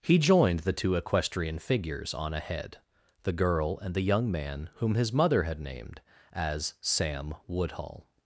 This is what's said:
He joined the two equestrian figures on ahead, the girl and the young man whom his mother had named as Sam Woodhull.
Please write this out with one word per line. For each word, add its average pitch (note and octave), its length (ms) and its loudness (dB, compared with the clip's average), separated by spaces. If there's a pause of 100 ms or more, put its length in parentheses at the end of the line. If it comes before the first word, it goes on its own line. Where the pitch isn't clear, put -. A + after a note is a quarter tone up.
He - 160 6
joined D3 440 6
the F#2 120 0
two F#2 220 0
equestrian E2+ 640 -2
figures D#2+ 540 -2
on D2+ 200 -4
ahead, - 440 -6 (460)
the G2 80 -2
girl E2+ 480 2
and F#2 140 -6
the F#2+ 80 0
young G2+ 300 2
man D2 440 -4
whom A2 200 0
his A2+ 180 0
mother C#3 300 4
had D#2 160 -4
named C2+ 420 -10 (320)
as D#2 480 -4
Sam D2+ 540 -2 (120)
Woodhull. F2 600 -4 (180)